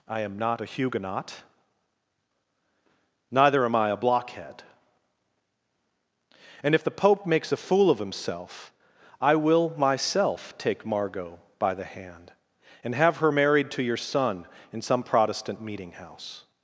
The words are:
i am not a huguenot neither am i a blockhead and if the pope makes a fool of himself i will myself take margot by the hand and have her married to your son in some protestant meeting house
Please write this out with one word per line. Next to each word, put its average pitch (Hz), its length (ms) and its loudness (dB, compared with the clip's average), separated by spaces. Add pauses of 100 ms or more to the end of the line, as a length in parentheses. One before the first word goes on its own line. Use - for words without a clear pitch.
i 110 140 -4
am 101 160 -6
not 113 240 -2
a 107 40 -4
huguenot 110 760 -4 (1900)
neither 135 340 6
am 117 120 2
i 107 140 4
a 101 80 0
blockhead 117 640 -2 (2000)
and 151 120 4
if 160 80 0
the 147 80 -2
pope 202 340 2
makes 160 260 0
a 139 60 0
fool 190 320 2
of 123 100 2
himself 90 720 -10 (480)
i 143 160 4
will 160 420 2
myself 135 800 -2
take - 280 -4
margot 98 540 -4 (200)
by 95 140 2
the 92 120 -8
hand 87 480 -16 (500)
and 120 120 -4
have 156 220 4
her 156 140 2
married 143 420 4
to 135 100 -4
your 120 140 0
son 110 520 -2 (240)
in 113 100 -8
some 123 220 0
protestant 107 560 0
meeting 98 320 -10
house - 520 -18 (200)